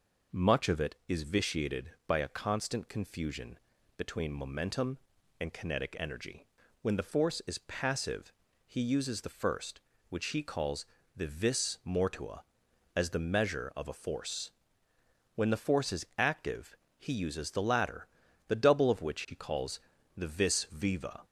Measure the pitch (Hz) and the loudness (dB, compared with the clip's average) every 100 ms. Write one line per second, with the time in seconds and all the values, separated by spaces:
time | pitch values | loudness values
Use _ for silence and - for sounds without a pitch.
0 | _ _ _ 95 92 123 - 80 73 - | _ _ _ 2 6 6 4 2 0 -4
1 | - 87 73 101 - 80 71 65 69 - | -4 -4 0 0 0 -2 -2 -4 -8 -18
2 | - 80 69 - 104 107 - 117 - 113 | -2 0 0 -4 -2 -2 -2 -6 -4 -6
3 | 95 - 78 69 60 60 _ _ _ - | -6 -4 -4 -4 -10 -14 _ _ _ -8
4 | - - 78 71 67 69 92 - 127 135 | -6 -2 -4 -4 -4 -4 -2 -2 -2 -4
5 | _ _ _ _ 82 - 85 69 67 - | _ _ _ _ -8 -6 -4 -2 -4 -6
6 | 80 65 - - - _ _ _ 113 101 | -6 -6 -10 -14 -20 _ _ _ 0 0
7 | - 147 165 - - 85 - - 131 135 | 0 2 2 0 -6 -8 -8 -2 0 0
8 | - 53 - _ _ _ _ 127 120 139 | -2 -4 -8 _ _ _ _ -2 2 2
9 | 131 110 - - 95 62 - - _ _ | 0 -4 -8 -2 -2 -2 -8 -14 _ _
10 | _ 85 - 156 147 - 73 73 - _ | _ -6 -2 -4 -4 -2 -2 -2 -8 _
11 | _ - 80 76 113 127 - - 90 90 | _ -6 -6 2 2 2 -2 -4 0 2
12 | 95 - 55 - - _ _ _ _ - | 2 0 -8 -10 -16 _ _ _ _ 0
13 | 87 87 85 101 107 73 64 - 73 - | 2 0 2 2 2 -2 -6 -6 -6 -6
14 | - 71 - - - _ _ _ _ _ | -4 -4 -4 -8 -10 _ _ _ _ _
15 | _ _ _ - 117 110 - 143 135 87 | _ _ _ 0 2 4 4 4 4 -4
16 | - - 131 156 - 57 - - _ _ | -4 0 0 2 -4 -6 -8 -20 _ _
17 | - 120 82 76 73 - 104 120 98 - | -6 -2 -2 -2 -2 0 2 2 0 -4
18 | - _ _ _ - 113 143 143 131 107 | -16 _ _ _ -4 6 6 8 6 4
19 | 78 - - - - 76 65 - _ _ | 0 -4 -8 -10 -2 0 0 -6 _ _
20 | _ - 87 78 95 - - 82 101 90 | _ -6 -4 2 4 4 -2 0 0 0
21 | - - - | -4 -10 -18